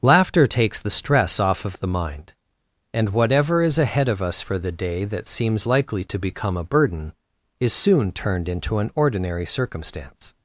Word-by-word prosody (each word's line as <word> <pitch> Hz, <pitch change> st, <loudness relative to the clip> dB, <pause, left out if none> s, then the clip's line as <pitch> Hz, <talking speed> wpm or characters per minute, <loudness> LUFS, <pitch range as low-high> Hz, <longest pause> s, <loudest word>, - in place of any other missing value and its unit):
Laughter 155 Hz, +2 st, +6 dB
takes 115 Hz, -4 st, +1 dB
the 105 Hz, -, -5 dB
stress 140 Hz, -2 st, +3 dB
off 95 Hz, 0 st, 0 dB
of 95 Hz, -2 st, -7 dB
the 95 Hz, -, -4 dB
mind, 80 Hz, -5 st, -6 dB, 0.6 s
and 110 Hz, -2 st, 0 dB
whatever 140 Hz, +10 st, +2 dB
is 165 Hz, -3 st, +3 dB
ahead 140 Hz, -2 st, +1 dB
of 105 Hz, -5 st, -1 dB
us 90 Hz, -1 st, -1 dB
for 95 Hz, -, -4 dB
the 90 Hz, 0 st, -5 dB
day 90 Hz, +2 st, -5 dB
that 105 Hz, +1 st, -7 dB
seems 110 Hz, -2 st, 0 dB
likely 125 Hz, -6 st, 0 dB
to 100 Hz, 0 st, -7 dB
become 95 Hz, 0 st, -4 dB
a 85 Hz, -, -5 dB
burden 85 Hz, -, 0 dB, 0.5 s
is 120 Hz, -3 st, +3 dB
soon 155 Hz, -, +4 dB
turned 90 Hz, -2 st, -4 dB
into 90 Hz, +5 st, -4 dB
an 105 Hz, +2 st, -2 dB
ordinary 90 Hz, -, -1 dB
circumstance. 80 Hz, -, -4 dB
105 Hz, 180 wpm, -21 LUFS, 90-130 Hz, 0.6 s, Laughter